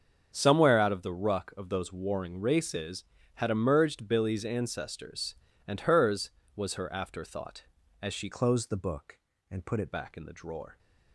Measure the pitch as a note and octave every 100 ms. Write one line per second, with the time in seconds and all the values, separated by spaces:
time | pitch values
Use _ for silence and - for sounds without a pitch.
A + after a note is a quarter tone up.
0 | _ _ _ - C#3 D#3 D3+ A2+ G#2 G2
1 | F#2+ F2 G#2 F#2+ - - F#2 F#2+ F2 F#2
2 | F#2+ G2 F2 F2+ G#2+ D#3+ D#3+ E2+ D#2+ F#2
3 | _ _ - - A2+ A2 A#2+ D3 D#3+ -
4 | G#2 A2+ A2 G#2+ G#2+ A#2+ A#2+ - - -
5 | - - - - _ _ - G2+ - E3
6 | A#2 G2+ - _ _ - G2 - F2+ F#2+
7 | F2+ - - D#2+ D#2 - _ _ _ _
8 | G2+ - G2 - B2 B2 - G2+ F2+ D2+
9 | - - _ _ _ F#2+ - A2 F#2+ E2
10 | - - D2+ D2+ D#2+ D#2+ - - _ _
11 | _